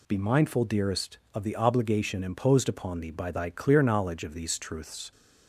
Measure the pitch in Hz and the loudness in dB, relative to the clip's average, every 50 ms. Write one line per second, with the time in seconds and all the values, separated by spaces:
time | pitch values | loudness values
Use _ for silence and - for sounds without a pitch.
0 | _ _ 104 95 101 104 123 147 156 - - 127 117 104 110 104 98 98 92 - | _ _ -2 -2 2 2 4 4 4 4 2 0 0 2 2 2 2 0 -2 -4
1 | - - - _ _ _ _ 110 101 110 95 95 113 120 120 127 113 110 107 107 | -6 -10 -14 _ _ _ _ -4 -4 -4 -2 2 2 4 4 4 2 2 0 0
2 | 107 - - 95 92 92 90 - - 131 139 131 - - - - - 95 87 85 | 0 -2 -4 -6 -6 -6 -8 0 2 4 4 4 4 0 -4 -4 -8 -8 -6 -6
3 | 80 78 78 85 87 90 87 90 85 85 - - - 143 139 151 139 123 107 104 | -8 -8 -8 -6 -8 -6 -4 -4 -6 -6 -8 -4 2 4 6 6 6 4 2 2
4 | 95 90 85 80 - 80 78 85 82 82 - - - - 82 80 76 - - - | 0 -2 -6 -6 -8 -10 -10 -10 -6 -6 -8 -8 -8 -10 -12 -12 -12 -14 -14 -14
5 | - - _ _ _ _ _ _ _ | -16 -16 _ _ _ _ _ _ _